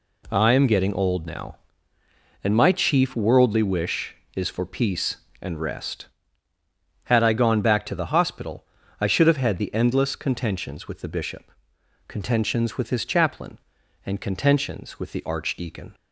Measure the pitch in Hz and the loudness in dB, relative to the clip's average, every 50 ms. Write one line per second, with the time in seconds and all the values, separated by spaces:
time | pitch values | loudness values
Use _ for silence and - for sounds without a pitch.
0 | _ _ _ _ _ - 107 101 107 113 123 135 139 120 110 95 92 98 98 - | _ _ _ _ _ -4 0 2 4 4 4 4 4 4 4 2 2 0 0 0
1 | 98 92 90 87 80 82 - 50 50 - - _ _ _ _ _ _ _ _ _ | 0 0 0 -2 -4 -6 -8 -8 -10 -10 -14 _ _ _ _ _ _ _ _ _
2 | _ _ _ _ _ _ _ _ - 104 104 113 127 175 185 - - - - 135 | _ _ _ _ _ _ _ _ 0 2 4 6 4 4 4 2 0 2 2 2
3 | 131 131 - 123 101 110 123 127 127 117 101 110 110 98 92 87 82 - - - | 2 0 -2 -2 0 4 6 6 4 4 4 0 0 2 0 0 -2 -2 -4 -8
4 | - - - _ _ _ _ 95 92 - - - 92 - - - 120 104 92 - | -8 -12 -14 _ _ _ _ -4 -4 -4 -4 -6 -6 -6 -2 -2 -2 -2 0 -2
5 | - - - - _ _ _ - - 95 85 76 80 71 52 - - - - _ | -4 -6 -8 -10 _ _ _ -10 -6 -6 -4 -4 -4 -4 -4 -6 -10 -12 -12 _
6 | - _ _ _ _ _ _ _ _ _ _ _ _ _ _ _ _ _ _ _ | -16 _ _ _ _ _ _ _ _ _ _ _ _ _ _ _ _ _ _ _
7 | _ - 123 117 113 113 113 107 120 117 110 107 98 113 107 104 - - 98 82 | _ 2 2 4 4 4 4 4 2 4 4 4 4 2 2 2 0 -6 -6 -6
8 | 85 87 135 165 175 - - - 85 82 76 - _ _ _ _ _ _ _ _ | -4 0 0 0 0 0 -4 -8 -10 -8 -10 -10 _ _ _ _ _ _ _ _
9 | 104 104 - - 165 156 156 139 131 117 95 87 101 - - 110 120 120 120 135 | -2 0 4 4 4 4 4 2 0 0 0 0 -4 -2 0 2 2 4 4 2
10 | 135 135 - - - 139 127 - - 110 98 92 - - 71 85 - - 95 - | 0 0 -4 -4 -2 -2 -2 0 0 -2 -2 -2 -6 -8 -10 -10 -10 -12 -10 -8
11 | - 82 87 87 78 - - - _ _ _ _ _ _ _ _ _ _ _ _ | -8 -4 -4 -4 -4 -4 -10 -12 _ _ _ _ _ _ _ _ _ _ _ _
12 | _ - - 107 95 - 123 110 110 - - 117 117 113 - - 117 - 127 117 | _ -10 -8 -8 -2 0 0 0 0 0 0 0 -2 -2 -2 -4 -4 -2 -2 -4
13 | - - - 175 165 147 - - - - - - _ _ _ _ _ _ _ _ | -4 -2 0 0 0 0 -2 -10 -14 -14 -14 -18 _ _ _ _ _ _ _ _
14 | _ 98 98 101 - 104 95 - - 143 143 139 - - 82 85 85 - - _ | _ -6 -6 -4 -4 -4 -4 2 4 4 4 4 0 -6 -8 -10 -12 -16 -10 _
15 | 92 - - 95 - 80 80 80 78 - - - 87 82 - - 92 - - _ | -10 -6 -6 -6 -4 -4 -4 -4 -4 -6 -8 -6 -8 -10 -8 -12 -16 -16 -18 _
16 | _ _ | _ _